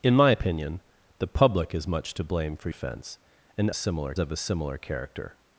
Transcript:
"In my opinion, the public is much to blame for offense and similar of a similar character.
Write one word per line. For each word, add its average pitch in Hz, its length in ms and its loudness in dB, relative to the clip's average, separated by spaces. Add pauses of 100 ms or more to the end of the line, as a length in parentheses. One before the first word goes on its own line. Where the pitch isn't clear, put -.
"In 123 120 6
my 139 160 8
opinion, 82 520 0 (380)
the 92 80 -2
public 92 480 2
is 78 100 -2
much 80 280 -4
to 98 100 -6
blame 78 320 -2
for 85 140 -10
offense - 500 -10 (400)
and 107 160 2
similar 76 460 -4
of 78 120 -2
a 78 60 -4
similar 76 400 -4
character. - 600 -8 (220)